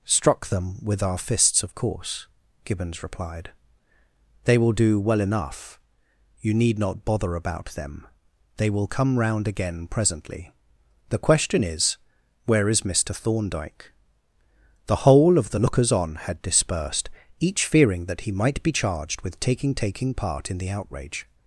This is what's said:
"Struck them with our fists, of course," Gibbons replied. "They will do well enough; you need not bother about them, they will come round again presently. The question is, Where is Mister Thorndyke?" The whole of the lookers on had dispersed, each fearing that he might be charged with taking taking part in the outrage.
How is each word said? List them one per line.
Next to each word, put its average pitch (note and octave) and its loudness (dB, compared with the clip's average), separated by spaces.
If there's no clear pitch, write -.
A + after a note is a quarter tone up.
"Struck - 2
them F#2 -4
with G2+ -2
our F#2 -2
fists, - 2
of - -12
course," - -6
Gibbons F2 -6
replied. E2+ -10
"They A#2+ 6
will A#2 4
do G#2+ 4
well G#2+ 2
enough; G2 -4
you A2 0
need A2+ 4
not G2 -4
bother G2+ 0
about E2+ -6
them, C#2+ -10
they G#2+ 2
will G2+ 0
come C3 2
round A2 0
again F2 -4
presently. F2 -4
The - 0
question D#3 4
is, E2 -2
Where G#2+ 4
is G#2+ 2
Mister - 0
Thorndyke?" G2 -4
The - 0
whole D3+ 8
of A#2+ 0
the G#2+ -2
lookers A#2+ 2
on F2 0
had E2 -8
dispersed, - -4
each F#3 0
fearing G2 4
that F2+ -6
he A2 -6
might G#2+ -2
be D#3+ 0
charged E2+ -4
with - -10
taking C3 -2
taking B2 -4
part D#2 -4
in F#2 -6
the F#2 -6
outrage. C#2+ -10